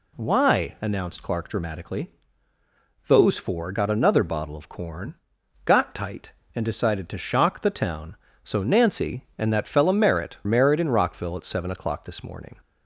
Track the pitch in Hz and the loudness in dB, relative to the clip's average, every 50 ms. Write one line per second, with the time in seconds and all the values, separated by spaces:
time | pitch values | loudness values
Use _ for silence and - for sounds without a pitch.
0 | _ _ _ - 113 123 185 247 285 269 151 98 82 71 - - - 107 101 98 | _ _ _ -8 -4 0 0 2 4 2 2 2 0 -4 -6 -6 -4 -2 -2 -2
1 | 92 87 - - - - 90 85 85 - - 95 85 82 80 82 85 - - 104 | -2 -4 -6 -8 -4 -2 -2 -2 -4 -4 -4 -4 -4 -4 -8 -10 -8 -6 -6 -6
2 | 170 - _ _ _ _ _ _ _ _ _ _ _ _ _ _ _ _ _ _ | -6 -8 _ _ _ _ _ _ _ _ _ _ _ _ _ _ _ _ _ _
3 | _ - 139 107 113 202 - - - - 90 82 82 92 101 113 101 101 107 107 | _ 6 8 8 8 6 4 0 -4 -4 -4 -4 -4 -4 -2 -2 0 0 2 4
4 | 139 196 214 139 98 82 85 76 78 76 73 78 - _ - - 90 82 80 87 | 4 4 4 4 2 2 -2 -4 -4 -6 -10 -12 -14 _ -10 -8 -8 -8 -8 -8
5 | 95 151 170 _ _ _ _ _ _ _ _ _ - - 185 247 269 - - - | -10 -10 -12 _ _ _ _ _ _ _ _ _ 2 4 4 4 2 -2 -8 -8
6 | 101 95 101 - - - _ _ _ _ _ 120 110 113 104 - - 113 107 95 | -8 -8 -8 -12 -16 -20 _ _ _ _ _ -4 -2 -2 -2 0 0 0 0 0
7 | 90 - - 95 - - - 123 151 185 - - - 202 196 - - 90 82 76 | -4 -8 -8 -8 -6 -2 2 2 2 2 0 -2 -4 -4 -2 0 -4 -4 -4 -6
8 | 78 85 - _ _ _ _ _ _ - - 104 95 110 185 226 247 208 - - | -10 -12 -16 _ _ _ _ _ _ -4 -4 -2 0 2 4 4 4 2 2 0
9 | 87 76 - 127 _ _ _ - 110 110 110 107 104 - - 143 147 180 190 208 | -2 -2 -4 -8 _ _ _ -2 0 0 0 0 -2 0 2 2 2 4 2 2
10 | 226 175 98 85 85 - - - _ 101 113 120 131 143 151 156 170 151 123 107 | 2 2 2 0 -2 -6 -12 -6 _ 0 2 4 4 4 4 2 0 2 2 2
11 | 90 92 - - 98 85 87 87 - - - 92 85 92 95 - - 80 76 - | 2 0 -2 -6 -6 -6 -6 -6 -8 -4 -6 -4 -4 -4 -8 -6 -4 -6 -6 -6
12 | _ - 90 - - 87 85 87 - - - - _ _ _ _ _ | _ -14 -14 -12 -12 -12 -12 -12 -14 -16 -18 -20 _ _ _ _ _